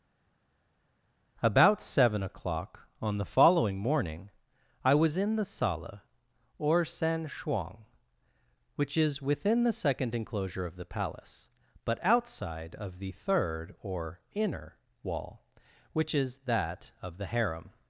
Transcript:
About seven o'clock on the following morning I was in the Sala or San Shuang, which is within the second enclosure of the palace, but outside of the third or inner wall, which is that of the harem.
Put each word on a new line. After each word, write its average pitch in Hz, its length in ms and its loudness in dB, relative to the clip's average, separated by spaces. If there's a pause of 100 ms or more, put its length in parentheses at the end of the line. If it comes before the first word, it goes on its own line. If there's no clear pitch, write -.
(1400)
About 143 360 6
seven 107 440 2
o'clock - 640 -4 (120)
on 104 200 0
the 95 60 0
following 135 520 4
morning 98 520 -2 (540)
I 139 120 6
was 156 220 4
in 208 180 0
the 214 100 0
Sala 85 560 -2 (560)
or 160 260 2
San 160 440 -2
Shuang, 98 540 -4 (920)
which 143 220 0
is 151 240 2
within 196 400 2
the 240 100 4
second 127 440 0
enclosure 95 500 -2
of 85 120 -6
the 87 80 -8
palace, - 640 -6 (360)
but 117 160 -2
outside 85 800 -2
of 92 180 -8
the 95 140 -6
third 87 680 -2
or 87 380 -6 (140)
inner 107 440 -4 (260)
wall, 85 400 -6 (480)
which 156 220 -2
is 135 320 0
that 92 460 -2 (100)
of 90 160 -8
the 98 80 -4
harem. 90 460 -2 (180)